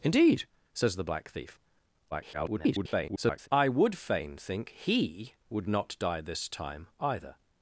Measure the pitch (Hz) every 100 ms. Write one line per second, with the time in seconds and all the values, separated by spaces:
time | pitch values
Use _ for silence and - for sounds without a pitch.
0 | - 240 330 - - _ _ - 117 92
1 | 82 78 - - 62 - _ _ _ _
2 | _ 76 - 76 78 107 - - 92 95
3 | 73 - 117 - - 139 139 127 226 185
4 | - 92 73 71 - 95 117 - - 240
5 | 180 85 120 _ _ 107 95 104 104 -
6 | 92 82 78 80 - - 73 73 90 _
7 | 143 117 69 - _ _